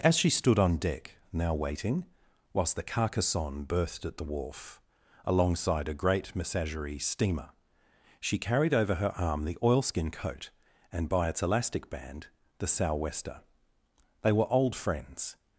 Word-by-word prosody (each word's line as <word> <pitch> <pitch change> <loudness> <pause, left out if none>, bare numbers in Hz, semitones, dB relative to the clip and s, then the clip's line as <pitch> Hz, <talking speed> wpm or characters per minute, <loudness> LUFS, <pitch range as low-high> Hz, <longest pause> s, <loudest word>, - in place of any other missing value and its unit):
As 160 +1 +7
she 160 +1 +6
stood 130 -6 +5
on 90 -4 +5
deck, 75 - -4
now, 85 0 0
waiting 80 - -2 0.5
whilst - - +2
the - - -5
Carcassonne 80 -10 0
berthed 85 +2 -2
at - - -7
the - - -6
wharf 75 -1 -8 0.5
alongside 90 -3 +2
a 75 -2 -8
great 95 +2 +1
Messagerie 80 -5 -4
steamer, 85 - 0 0.7
she - - -1
carried 140 - +2
over 105 -5 +4
her 100 +3 0
arm 80 -4 -1
the 85 +2 -5
oilskin 120 -9 +3
coat 80 - -8 0.4
and, 85 -2 -4
by 90 -3 +2
its 80 - -3
elastic - - 0
band, 65 +4 -11 0.3
the - - -3
sou'wester. 75 0 -1 0.8
They 110 - +5
were 110 +2 +3
old 130 -2 +4
friends. - - -4
85 Hz, 145 wpm, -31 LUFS, 75-110 Hz, 0.8 s, As